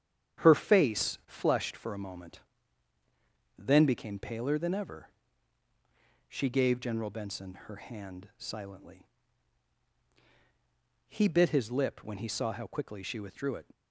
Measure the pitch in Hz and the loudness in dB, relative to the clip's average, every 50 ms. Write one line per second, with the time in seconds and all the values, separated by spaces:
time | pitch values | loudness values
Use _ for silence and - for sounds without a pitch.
0 | _ _ _ _ _ _ _ - - 165 151 - - - 214 196 156 120 107 - | _ _ _ _ _ _ _ 6 8 8 8 8 6 4 6 6 6 4 0 -2
1 | - - - - _ - - - - 165 131 110 - - - - - 113 104 101 | -4 -6 -6 -10 _ -20 -14 -2 2 2 2 2 0 -6 -10 -8 -8 -8 -6 -6
2 | 98 95 92 90 87 82 - - _ _ _ _ _ _ _ _ _ _ _ _ | -8 -8 -10 -12 -14 -14 -18 -20 _ _ _ _ _ _ _ _ _ _ _ _
3 | _ _ _ _ _ _ _ _ _ _ _ - 98 107 139 151 156 139 120 - | _ _ _ _ _ _ _ _ _ _ _ -12 0 4 6 6 6 6 2 0
4 | - 107 101 98 - - 117 113 120 135 147 151 165 175 185 202 196 113 80 80 | -4 -8 -8 -8 -6 -8 -6 -4 -2 -2 -2 -2 -2 -2 -2 -4 -4 -8 -10 -14
5 | 78 - _ _ _ _ _ _ _ _ _ _ _ _ _ _ _ _ _ _ | -16 -20 _ _ _ _ _ _ _ _ _ _ _ _ _ _ _ _ _ _
6 | _ _ _ _ _ _ - - 143 131 117 131 127 127 123 123 - 123 117 113 | _ _ _ _ _ _ -6 -2 -2 0 2 2 4 4 2 0 -2 -4 -2 -2
7 | 113 104 104 110 104 101 - - 98 92 92 - - - 107 92 - - 120 107 | -4 -4 -6 -6 -8 -6 -8 -8 -10 -12 -12 -12 -12 -14 -14 -12 -12 -12 -12 -10
8 | 101 95 92 92 95 - _ _ - - - 110 101 98 95 95 98 85 90 92 | -10 -10 -12 -12 -14 -16 _ _ -12 -10 -8 -8 -10 -10 -12 -14 -16 -20 -20 -20
9 | - _ _ _ _ _ _ _ _ _ _ _ _ _ _ _ _ _ _ _ | -20 _ _ _ _ _ _ _ _ _ _ _ _ _ _ _ _ _ _ _
10 | _ _ _ _ _ _ _ _ _ _ _ _ _ _ _ _ _ _ _ _ | _ _ _ _ _ _ _ _ _ _ _ _ _ _ _ _ _ _ _ _
11 | _ _ - - 208 196 143 175 175 156 - 139 110 107 120 135 139 117 - - | _ _ 0 2 2 4 6 4 4 4 4 0 0 0 -2 0 0 -2 -2 -8
12 | - 110 104 92 107 110 - - 127 113 104 113 113 - - - 139 - 107 101 | -10 -8 -6 -6 -6 -6 -4 -2 -2 -4 -4 -6 -8 -6 -6 -6 -6 -6 -10 -10
13 | 95 - - 110 101 98 - - 139 139 113 85 78 _ - _ _ _ | -8 -8 -8 -8 -8 -10 -10 -6 -4 -4 -4 -6 -10 _ -20 _ _ _